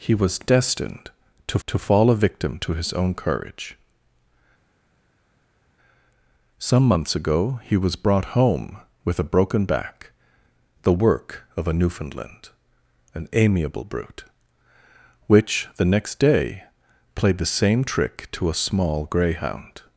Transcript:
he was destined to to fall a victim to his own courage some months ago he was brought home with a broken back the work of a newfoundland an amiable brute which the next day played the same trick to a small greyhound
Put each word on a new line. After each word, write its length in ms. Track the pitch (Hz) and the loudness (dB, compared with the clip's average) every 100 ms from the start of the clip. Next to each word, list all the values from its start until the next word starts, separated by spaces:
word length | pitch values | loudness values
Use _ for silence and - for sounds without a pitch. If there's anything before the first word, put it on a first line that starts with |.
he 140 | - | 0
was 240 | 107 95 - | 0 0 -2
destined 720 | - 127 127 - 55 50 - _ _ _ | 2 2 2 -4 -8 -10 -20 _ _ _
to 140 | - - | -6 -6
to 140 | - 98 | -2 -6
fall 320 | - 101 113 | 2 4 6
a 60 | 113 | 4
victim 420 | 104 - 76 82 | 0 0 -6 -4
to 160 | - | -6
his 180 | 82 82 | -4 -4
own 220 | - 92 | -2 -2
courage 640 | 87 - 62 - - - - _ _ _ _ _ _ _ _ _ _ _ _ _ _ _ _ _ _ _ _ _ _ _ _ _ _ _ _ | -2 -2 -4 -6 -16 -16 -18 _ _ _ _ _ _ _ _ _ _ _ _ _ _ _ _ _ _ _ _ _ _ _ _ _ _ _ _
some 300 | - 127 131 | 0 4 4
months 300 | 87 76 85 | 2 0 -4
ago 420 | 76 78 107 127 | 0 0 0 -4
he 120 | - 101 | -2 0
was 200 | 92 - | 0 0
brought 400 | 107 98 - 123 | 0 0 0 2
home 400 | 127 76 50 - _ _ | 2 2 -6 -14 _ _
with 140 | - 87 | -4 -2
a 120 | 78 | 0
broken 340 | 90 95 110 | 2 2 0
back 480 | 95 67 - _ - _ _ _ _ _ _ _ | 0 -2 -4 _ -20 _ _ _ _ _ _ _
the 100 | - | 0
work 520 | 90 110 76 - - _ - | 2 2 0 -4 -20 _ -6
of 100 | 85 | -2
a 60 | |
newfoundland 760 | 82 87 - 73 65 - - - _ _ _ _ _ _ | 0 0 -2 -12 -12 -14 -16 -20 _ _ _ _ _ _
an 140 | 82 78 | -12 -4
amiable 500 | 110 110 92 76 - | 2 4 2 -2 -6
brute 400 | 104 58 - - - _ _ _ _ _ _ _ _ _ - | -8 -8 -10 -18 -20 _ _ _ _ _ _ _ _ _ 6
which 400 | 104 107 - - - | 6 6 -8 -8 -2
the 60 | |
next 360 | 90 101 - - | 2 2 -2 0
day 420 | 139 117 62 95 - _ _ _ _ - | 2 2 -2 -8 -20 _ _ _ _ -2
played 220 | 104 92 | 0 0
the 180 | 78 - | -4 0
same 260 | 101 117 | 0 2
trick 460 | 131 - 65 - - | 0 -2 -4 -6 -16
to 180 | - 87 | -4 -4
a 60 | |
small 520 | 78 - 98 87 76 76 | -4 -4 -2 0 -2 -2
greyhound 760 | 87 87 80 69 50 - - _ | -2 0 -2 -6 -10 -16 -20 _